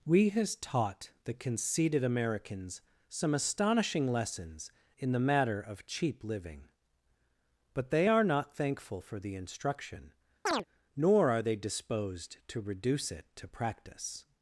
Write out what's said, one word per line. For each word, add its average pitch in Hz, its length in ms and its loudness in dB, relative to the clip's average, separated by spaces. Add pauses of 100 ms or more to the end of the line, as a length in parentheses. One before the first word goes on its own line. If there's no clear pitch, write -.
We 190 260 6
has 208 260 0
taught - 560 -2 (140)
the 120 80 -4
conceited 135 680 0
Americans 110 800 -2 (280)
some 151 260 0
astonishing 202 720 0
lessons 98 640 -4 (280)
in 127 140 -2
the 123 80 2
matter 131 380 2
of 104 280 -10
cheap - 360 -4
living. 87 460 -8 (1040)
But 127 180 -4
they 170 200 4
are 226 160 6
not 147 320 0
thankful 135 440 -2
for 101 200 -10
the 98 160 -6
instruction, 92 760 -8 (840)
nor 175 340 6
are 117 120 4
they 110 160 0
disposed 101 800 -4 (100)
to 120 140 -6
reduce 104 500 -2
it 78 140 -12 (100)
to - 140 -14
practice. - 760 -8 (160)